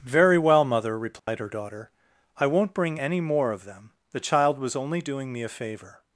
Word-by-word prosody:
"Very 170 +7 +6
well, 155 -2 +6
mother," 115 -3 -1
replied 110 0 -7
her 105 -3 -8
daughter. 105 +1 -11 0.5
"I 140 - +2
won't 190 +7 +1
bring 165 -5 -2
any 175 +6 -2
more 150 -6 0
of 100 -3 -8
them. 100 +2 -20 0.2
The - - -6
child 145 -2 +3
was 130 -1 -5
only 145 +6 -3
doing 135 -5 -7
me 120 -1 -7
a 115 - -6
favor." 110 -2 -12
135 Hz, 205 wpm, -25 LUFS, 110-155 Hz, 0.5 s, Very